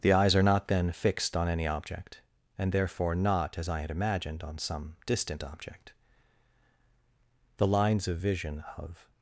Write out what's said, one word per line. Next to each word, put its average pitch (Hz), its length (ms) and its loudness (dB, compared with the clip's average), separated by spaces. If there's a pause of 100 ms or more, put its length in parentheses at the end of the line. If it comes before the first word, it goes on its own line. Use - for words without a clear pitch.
The 95 120 6
eyes 95 220 6
are 95 80 8
not 98 240 4
then 90 240 2
fixed - 460 -2
on 85 140 0
any 82 180 -2
object, - 540 -8 (360)
and 95 140 0
therefore 90 440 0
not, 92 420 0
as 82 100 -4
I 82 140 -4
had 78 100 -6
imagined, 85 520 -4
on 78 140 -10
some 76 380 -8 (100)
distant 85 380 -4
object. - 500 -14 (1600)
The 101 100 4
lines 101 400 4
of 87 100 -2
vision 82 480 -4 (140)
of 80 300 -14 (140)